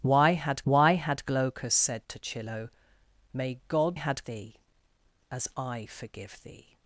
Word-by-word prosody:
Why 145 +4 +6
had 150 -5 -3
why 150 +4 +6
had 150 -5 -3
Glaucus 130 -2 -1
said 115 -4 +3
to - - -11
Chilo, 110 0 -8 0.6
May 130 -1 -6
God 160 +1 +1
had 150 -5 -5
thee, 110 -2 -12 0.8
as 125 -2 -4
I 120 -5 -7
forgive - - -15
thee?" - - -20
130 Hz, 140 wpm, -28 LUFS, 120-150 Hz, 0.8 s, Why